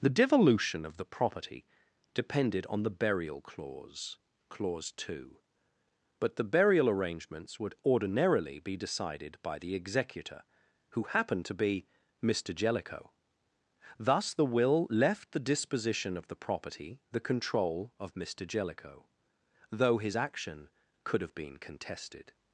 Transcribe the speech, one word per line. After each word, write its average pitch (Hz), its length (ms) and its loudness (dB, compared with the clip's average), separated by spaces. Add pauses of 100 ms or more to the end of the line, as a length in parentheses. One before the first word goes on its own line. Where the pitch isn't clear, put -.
The 131 80 4
devolution 151 720 6
of 78 140 -10
the 95 80 -6
property - 580 -4 (520)
depended 120 520 0
on 104 140 0
the 107 80 0
burial 87 500 0
clause 67 760 -12 (320)
clause 87 420 -4
two; 67 460 -10 (840)
but - 180 -2
the 120 60 -2
burial 165 460 6
arrangements 85 720 -2
would 101 140 -4 (100)
ordinarily 104 760 2
be 95 180 -6
decided 76 640 -8
by 78 160 -6
the 87 160 -6
executor, 92 680 -4 (480)
who 117 100 -2
happened 107 420 0
to 104 100 -8
be 101 320 0 (360)
Mister 110 320 0
Jellicoe. 104 580 -2 (880)
Thus 131 340 2
the 151 140 4
will 127 440 4
left 135 420 2
the 139 140 -4
disposition 110 680 -2
of 82 120 -10
the - 140 -12
property 85 600 -8 (100)
the 117 80 -2
control 107 800 -2
of 95 160 -10
Mister 90 300 -8
Jellicoe, 80 580 -6 (680)
though 117 280 4
his 104 180 -2
action 85 540 -6 (340)
could - 160 0
have 87 140 -8
been 71 240 -10
contested. - 720 -14 (220)